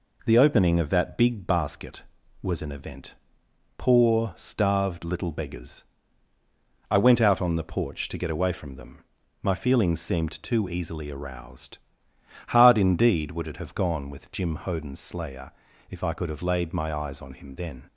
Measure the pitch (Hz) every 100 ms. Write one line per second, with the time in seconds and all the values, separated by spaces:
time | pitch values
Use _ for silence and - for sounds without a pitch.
0 | _ _ - 113 147 127 90 85 78 92
1 | - - 120 113 90 87 73 - 65 -
2 | - _ _ - 98 82 73 71 71 65
3 | - - _ _ _ _ _ - - 123
4 | 117 113 113 - - - 98 98 98 85
5 | 85 85 87 78 73 67 64 - _ _
6 | _ _ _ _ _ _ _ _ _ 104
7 | 120 120 110 95 90 82 - - 73 -
8 | - - 85 80 92 85 71 65 60 69
9 | _ _ _ _ 101 92 123 127 92 82
10 | - 90 78 - - 110 98 90 80 82
11 | 73 69 69 62 60 64 - - _ _
12 | _ _ _ - - 120 123 110 95 87
13 | 120 87 76 82 80 76 85 - 90 78
14 | 71 71 - - 87 80 - 85 73 69
15 | - 90 78 65 67 _ _ _ - 90
16 | 90 82 85 76 87 90 82 85 80 76
17 | 73 69 69 65 69 67 85 64 64